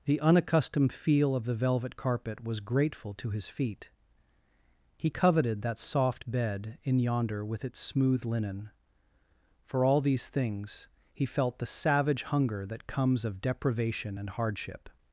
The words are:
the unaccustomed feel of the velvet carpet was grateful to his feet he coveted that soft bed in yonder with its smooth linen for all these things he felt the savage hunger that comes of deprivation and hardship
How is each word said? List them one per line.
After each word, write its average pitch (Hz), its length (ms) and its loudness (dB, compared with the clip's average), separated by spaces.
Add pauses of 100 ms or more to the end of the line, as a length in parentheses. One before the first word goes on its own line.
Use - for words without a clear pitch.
the 143 140 2
unaccustomed 156 720 4
feel 143 440 2
of 117 100 -2
the 123 80 -2
velvet 123 420 0
carpet 117 480 -4
was 113 160 -4
grateful 117 560 -2
to - 140 -6
his 104 200 -4
feet 117 400 -6 (1080)
he 160 120 -2
coveted 151 540 2
that 117 180 -4
soft 127 520 0
bed 110 520 -2
in 127 160 2
yonder 117 460 0
with 110 200 -4
its - 140 -8
smooth 131 460 2
linen 107 460 -2 (920)
for 127 200 2
all 139 160 6
these 135 260 2
things 107 600 -4 (260)
he 139 120 -2
felt 127 340 -2
the 120 80 -4
savage 143 580 0
hunger 110 420 0
that 113 200 -10
comes 127 380 2
of 98 160 -4
deprivation 113 760 -2
and 101 140 -6
hardship - 600 -6 (220)